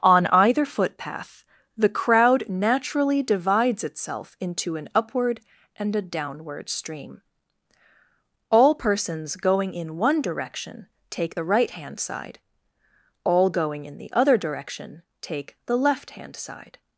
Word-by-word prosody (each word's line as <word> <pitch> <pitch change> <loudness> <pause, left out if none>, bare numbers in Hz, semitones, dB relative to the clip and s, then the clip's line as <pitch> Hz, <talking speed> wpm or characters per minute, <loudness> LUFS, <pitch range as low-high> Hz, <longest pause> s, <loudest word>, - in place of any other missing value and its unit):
On 180 -1 +8
either 230 +11 +6
footpath 285 - -5 0.3
the 215 -2 +4
crowd 240 +4 +5
naturally 270 +8 +1
divides 215 +1 +1
itself - - -7
into 175 -2 -4
an 155 - -9
upward 235 +2 0 0.3
and 210 0 -3
a 210 - +1
downward 155 -4 -8
stream. 155 -3 -7 1.3
All 260 +7 +8
persons 185 - -2
going 190 0 0
in 165 -2 -8
one 285 - +2
direction - - -7 0.2
take 165 -1 -5
the 165 - -4
right 210 +7 +2
hand - - -12
side; - - -6 0.8
all 180 +2 +4
going 150 -4 -3
in 145 - -14
the - - -14
other 255 +1 +5
direction 155 -1 -8 0.2
take 145 -4 -8
the 240 - +1
left 285 +1 0
hand - - -15
side. - - -12
195 Hz, 130 wpm, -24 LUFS, 170-245 Hz, 1.3 s, On